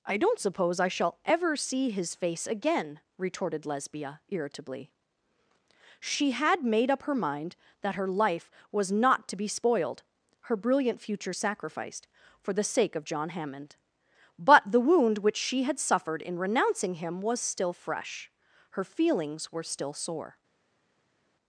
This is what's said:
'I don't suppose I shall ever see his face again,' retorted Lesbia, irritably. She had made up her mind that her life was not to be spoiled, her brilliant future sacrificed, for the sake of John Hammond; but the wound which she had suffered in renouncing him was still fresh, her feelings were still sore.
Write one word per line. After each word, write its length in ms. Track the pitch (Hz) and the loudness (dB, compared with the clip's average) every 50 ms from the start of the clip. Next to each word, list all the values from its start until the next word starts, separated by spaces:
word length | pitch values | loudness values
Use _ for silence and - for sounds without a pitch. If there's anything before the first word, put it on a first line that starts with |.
| _ | _
'I 120 | - 190 | -2 0
don't 220 | 208 330 427 494 - | 2 4 4 4 4
suppose 400 | - 202 170 - 180 175 180 185 | 0 -2 0 2 0 2 2 2
I 80 | 180 | 0
shall 300 | 180 - - 196 170 - _ _ | 0 2 0 0 0 0 _ _
ever 300 | - 320 339 359 330 302 | 2 2 2 2 0 0
see 340 | 254 - - 262 262 269 254 | -2 -4 -2 0 0 0 0
his 260 | 202 190 175 165 - | 0 -2 -4 -4 -4
face 320 | _ 190 175 170 165 - | _ -2 -2 -2 -4 -4
again,' 520 | - 226 202 - 302 339 269 175 147 147 156 _ _ _ | -6 -6 -2 0 0 0 0 -4 -6 -12 -16 _ _ _
retorted 480 | - 185 185 - - 190 165 160 151 151 | -6 -6 -6 -4 -4 -4 -4 -4 -4 -4
Lesbia, 540 | 151 143 139 - - - 151 147 135 151 151 _ _ | -4 -6 -6 -6 -10 -10 -10 -10 -10 -12 -14 _ _
irritably. 640 | 202 175 143 143 - - 135 127 131 123 135 _ _ _ _ _ _ _ _ _ _ _ _ _ _ _ _ _ _ _ _ - - _ | -6 -6 -6 -6 -10 -12 -12 -10 -10 -10 -12 _ _ _ _ _ _ _ _ _ _ _ _ _ _ _ _ _ _ _ _ -20 -20 _
She 320 | - - - - 294 277 | -8 -6 -2 0 0 0
had 320 | 240 233 302 311 381 381 269 | 2 2 2 2 2 2 2
made 260 | 233 214 220 247 262 | 2 2 4 4 2
up 140 | 269 269 - | 0 0 0
her 100 | 294 285 | -2 -2
mind 420 | 247 180 147 143 147 156 180 - _ _ _ _ _ | 0 0 -2 -2 -4 -6 -10 -10 _ _ _ _ _
that 140 | - 202 190 | -6 -4 -2
her 120 | 196 190 | -2 -2
life 420 | 190 185 196 220 208 170 170 - _ _ - - _ | -2 2 2 2 2 2 -2 -6 _ _ -20 -20 _
was 200 | - 208 202 180 | -2 -2 0 2
not 360 | 196 214 233 262 247 - - | 2 4 4 4 4 2 -2
to 80 | - - | -10 -6
be 120 | 180 208 | -6 -6
spoiled, 540 | 202 - - - 240 240 196 156 123 120 - _ _ _ _ _ _ _ _ - | -6 -6 0 0 2 2 2 0 -2 -4 -10 _ _ _ _ _ _ _ _ -4
her 100 | - 240 | -4 -4
brilliant 440 | 196 180 240 262 285 262 240 196 - | -2 2 2 2 2 2 0 -2 -4
future 360 | - - 208 196 - 196 | -6 -6 -6 -6 -4 -8
sacrificed, 760 | 175 - - 202 208 - - 156 - - 113 - - - - _ _ _ _ - _ _ | -6 -2 -2 -2 -2 -4 -10 -10 -8 -8 -10 -10 -12 -16 -18 _ _ _ _ -20 _ _
for 120 | _ - | _ -2
the 100 | 190 202 | -2 -2
sake 320 | 202 - - 269 214 165 - | -2 0 2 2 2 2 0
of 100 | 160 151 | -6 -6
John 260 | - 165 147 151 170 | -4 -4 -2 -2 -4
Hammond; 440 | 165 185 156 147 135 139 143 147 - _ _ _ _ _ _ _ _ _ - _ _ - | -4 -6 -6 -6 -8 -12 -14 -16 -18 _ _ _ _ _ _ _ _ _ -20 _ _ 0
but 240 | 170 262 294 - - 202 | 8 8 8 8 8 6
the 80 | 196 247 | 2 4
wound 400 | 233 277 359 339 247 220 214 208 | 6 8 6 8 6 4 2 2
which 180 | 190 214 - | 2 0 0
she 260 | - - - 254 262 | 0 -4 -2 -2 -2
had 180 | 254 262 311 - | 0 -2 -2 -4
suffered 420 | - - 208 180 - 160 160 151 | 2 2 2 2 2 -4 -6 -4
in 160 | - - 180 170 | -4 -6 -4 -2
renouncing 560 | 185 190 214 269 403 466 - - - 180 185 | -2 0 2 2 2 2 0 0 -4 -4 -4
him 260 | 156 175 165 170 185 | -4 -6 -6 -6 -4
was 200 | 196 220 247 240 | -2 -2 -2 -2
still 320 | - - - - 190 175 | -4 -6 -4 -2 -2 -2
fresh, 580 | 175 - - 165 151 - - - - - - - _ _ _ _ _ _ _ _ | -4 -6 -6 -6 -6 -4 -6 -8 -12 -12 -14 -16 _ _ _ _ _ _ _ _
her 120 | - 202 190 | -6 -6 -6
feelings 680 | - - - 320 339 311 190 156 147 151 160 - - | -4 0 2 2 4 4 2 0 -2 -6 -8 -10 -8
were 120 | - 165 165 | -8 -8 -6
still 300 | - - - 151 139 147 | -6 -6 -6 -6 -6 -6
sore. 440 | - - - 165 151 95 - - _ _ _ _ _ _ _ _ _ _ _ _ _ _ _ _ _ _ _ _ _ _ | -6 -6 -6 -6 -6 -8 -10 -14 _ _ _ _ _ _ _ _ _ _ _ _ _ _ _ _ _ _ _ _ _ _